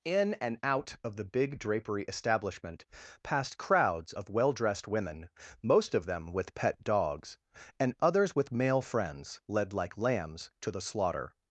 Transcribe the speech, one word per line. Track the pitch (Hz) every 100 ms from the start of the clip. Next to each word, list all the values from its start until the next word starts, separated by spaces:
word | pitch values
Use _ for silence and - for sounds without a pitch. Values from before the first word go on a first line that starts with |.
In | 165 190 202
and | 214 120 117
out | 139 135 - -
of | 117
the | 104
big | 101 123 139 143
drapery | 107 107 110 101 98
establishment | - 117 110 101 - 87 82 - - - -
passed | - 147 131 -
crowds | - 185 117 85 82
of | - 101
well | 104 135
dressed | 139 110 101 -
women, | 107 92 78 82 _ - -
most | 113 180 214
of | 110
them | 85 85 82
with | 92 90
pet | - 113 -
dogs, | - 104 78 73 - - _ - - _
and | 131 -
others | 160 190 196
with | 143 135
male | 120 131 131
friends | 127 117 87 69 - - -
led | 104 98
like | 98 87 -
lambs | 117 117 80 80 - _
to | -
the | 95
slaughter. | - 107 92 76 62 _ _